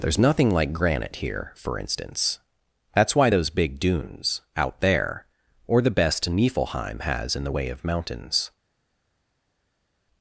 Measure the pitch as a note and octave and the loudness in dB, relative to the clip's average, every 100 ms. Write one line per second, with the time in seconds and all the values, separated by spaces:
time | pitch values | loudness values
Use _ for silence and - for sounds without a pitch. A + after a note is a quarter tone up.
0 | E2+ D#2 B2+ D#3 B2 F2 D2 E2 F2 C#2 | 0 4 4 4 4 4 0 0 0 0
1 | G#1+ - B1 G1+ - - - G#1 G1+ - | -4 -6 -6 -6 -10 -10 -8 -6 -6 -8
2 | - - - - _ _ _ _ _ - | -6 -4 -4 -4 _ _ _ _ _ 2
3 | A2 D3 B2+ G2 D#2+ F#2 D#2+ C2+ F2+ F2 | 2 4 4 4 2 0 -2 0 0 0
4 | - G1+ - - _ - C2+ - F#2+ E2+ | -4 -8 -8 -8 _ -4 -4 0 2 2
5 | G1+ - _ _ _ _ - A#2+ B2 F#2+ | 0 -8 _ _ _ _ 2 2 4 4
6 | E2 - F2+ F2+ B2+ - B1 C2 G1+ A#1 | 2 2 0 2 2 2 -4 -4 -8 -6
7 | D#2 A#1+ B1 C#2+ C#2+ C#2 B1+ C2 E2 E2+ | -4 -4 -4 -4 -2 -4 -4 -4 -2 -2
8 | - A#1 - - - _ _ _ _ _ | -4 -10 -4 -4 -4 _ _ _ _ _
9 | _ _ _ _ _ _ _ _ _ _ | _ _ _ _ _ _ _ _ _ _
10 | _ _ | _ _